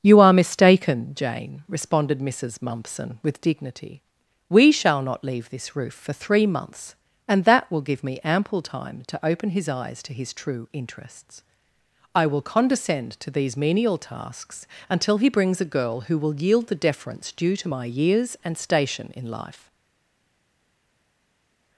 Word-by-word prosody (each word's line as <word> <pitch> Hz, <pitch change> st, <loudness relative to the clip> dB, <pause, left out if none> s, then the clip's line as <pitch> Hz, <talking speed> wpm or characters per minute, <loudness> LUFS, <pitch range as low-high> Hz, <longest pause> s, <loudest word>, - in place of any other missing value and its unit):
"You 210 Hz, +1 st, +11 dB
are 190 Hz, -2 st, +11 dB
mistaken, 180 Hz, -, +5 dB
Jane," 140 Hz, +1 st, -7 dB
responded 150 Hz, -2 st, -1 dB
Missus 130 Hz, -4 st, -7 dB
Mumpson 115 Hz, -1 st, -9 dB
with 145 Hz, +1 st, -4 dB
dignity. 140 Hz, -2 st, -5 dB, 0.5 s
"We 225 Hz, -, +9 dB
shall 145 Hz, -, +2 dB
not 130 Hz, 0 st, -6 dB
leave 125 Hz, -3 st, -7 dB
this 130 Hz, +1 st, -11 dB
roof 130 Hz, -5 st, -6 dB
for -, -, -10 dB
three 210 Hz, +9 st, +2 dB
months, 190 Hz, -, -7 dB, 0.3 s
and 200 Hz, -4 st, +2 dB
that 240 Hz, +3 st, +6 dB
will 160 Hz, -5 st, -3 dB
give 140 Hz, -1 st, -5 dB
me 130 Hz, -1 st, -6 dB
ample 185 Hz, +3 st, -1 dB
time 130 Hz, -3 st, -11 dB
to -, -, -9 dB
open 170 Hz, +6 st, -1 dB
his 190 Hz, -4 st, -3 dB
eyes 125 Hz, -4 st, -7 dB
to 140 Hz, -, -12 dB
his 130 Hz, -1 st, -9 dB
true 120 Hz, -6 st, -8 dB
interests. 130 Hz, -6 st, -14 dB, 0.7 s
I 165 Hz, -, +4 dB
will 145 Hz, -1 st, -1 dB
condescend 220 Hz, -, 0 dB
to -, -, -11 dB
these 135 Hz, -3 st, -3 dB
menial 170 Hz, +6 st, 0 dB
tasks 440 Hz, -, -14 dB, 0.2 s
until 210 Hz, +3 st, +1 dB
he 275 Hz, +5 st, +5 dB
brings 195 Hz, -6 st, 0 dB
a 175 Hz, -6 st, -4 dB
girl 120 Hz, -4 st, -3 dB
who 165 Hz, +4 st, -2 dB
will 155 Hz, 0 st, -2 dB
yield 210 Hz, +10 st, +1 dB
the 210 Hz, -, -3 dB
deference 160 Hz, -6 st, -4 dB
due 175 Hz, +3 st, -1 dB
to 190 Hz, -, -7 dB
my 130 Hz, -6 st, -6 dB
years 180 Hz, -, 0 dB
and 165 Hz, -1 st, -6 dB
station 140 Hz, -7 st, -1 dB
in 125 Hz, -, -12 dB
life." 115 Hz, 0 st, -13 dB
155 Hz, 160 wpm, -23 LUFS, 130-190 Hz, 0.7 s, You